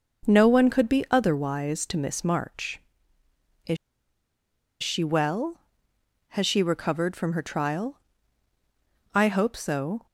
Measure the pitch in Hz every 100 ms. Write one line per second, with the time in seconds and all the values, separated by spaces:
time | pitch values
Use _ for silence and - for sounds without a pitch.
0 | _ _ - 208 226 247 254 - 226 269
1 | - 254 208 147 143 143 143 156 - 165
2 | 139 - - 151 - - - - _ _
3 | _ _ _ _ _ _ - 165 _ _
4 | _ _ _ _ _ _ _ _ - -
5 | 160 160 147 185 320 339 _ _ _ _
6 | _ _ _ - 190 208 170 165 - 156
7 | 175 - 165 170 - 160 147 156 240 -
8 | _ _ _ _ _ _ _ _ _ _
9 | _ 202 214 190 226 - - 143 143 226
10 | _